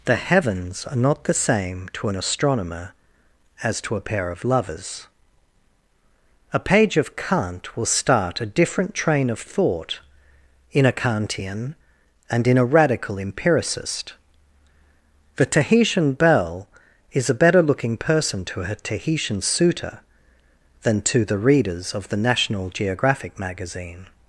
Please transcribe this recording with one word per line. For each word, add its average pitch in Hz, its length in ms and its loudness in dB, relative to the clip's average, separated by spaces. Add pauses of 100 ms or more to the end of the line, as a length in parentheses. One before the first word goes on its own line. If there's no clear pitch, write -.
The 123 100 2
heavens 98 720 0
are 131 80 -4
not 131 280 0
the 175 80 0
same 92 600 -2
to - 160 -4
an 98 80 -2
astronomer 92 760 -4 (720)
as 110 160 -2
to - 160 -6
a 92 40 -6
pair 95 300 -4
of 87 140 -10
lovers; 113 640 -4 (1400)
a 147 60 0
page 208 360 4
of - 220 0
Kant - 580 -4
will 117 100 -2
start 101 540 2
a 117 60 -4
different 170 480 0
train 143 360 0
of 113 80 -2
thought 101 680 -2 (720)
in 139 140 4
a 123 80 6
Kantian 107 800 -4 (560)
and 120 180 0
in 127 120 6
a 123 60 4
radical 123 520 2
empiricist; - 960 -2 (1200)
the 139 100 2
Tahitian 165 640 2
belle 101 540 2 (460)
is 139 180 0
a 120 120 2
better 170 220 8
looking 123 340 0
person 151 500 -2
to - 160 -8
her 101 120 -4
Tahitian 107 680 -4
suitor - 580 0 (840)
than 107 200 2
to 120 200 2
the 101 160 -2
readers 101 560 2
of 101 140 -8
the 110 80 -2
National 104 520 -2
Geographic 98 720 -2
Magazine. 90 680 -10 (220)